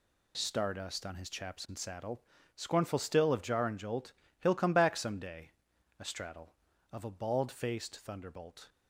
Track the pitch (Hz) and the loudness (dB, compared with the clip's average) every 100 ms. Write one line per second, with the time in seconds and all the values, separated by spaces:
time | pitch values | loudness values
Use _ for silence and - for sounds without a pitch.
0 | _ _ _ - - 113 101 95 95 - | _ _ _ -4 -2 0 -2 -2 -6 -6
1 | 98 92 95 - 95 - - 92 - 87 | -6 -8 -8 -8 -8 -10 -12 -8 -8 -8
2 | 95 120 _ - _ - - 170 170 143 | -8 -8 _ -20 _ -12 2 2 4 0
3 | - 156 156 123 107 117 117 104 104 120 | 4 6 6 2 2 2 2 -2 -2 -4
4 | - _ _ _ 175 185 180 170 165 - | -4 _ _ _ 2 4 6 8 6 4
5 | 117 98 90 82 80 _ _ _ _ _ | -4 -4 -6 -10 -16 _ _ _ _ _
6 | - - 87 82 82 _ _ _ _ - | -10 -8 -8 -10 -16 _ _ _ _ -8
7 | 107 95 110 123 131 - 120 117 - - | -8 -4 2 2 2 0 -2 0 -4 -12
8 | - 98 90 90 85 - - _ | -10 -10 -10 -12 -14 -16 -20 _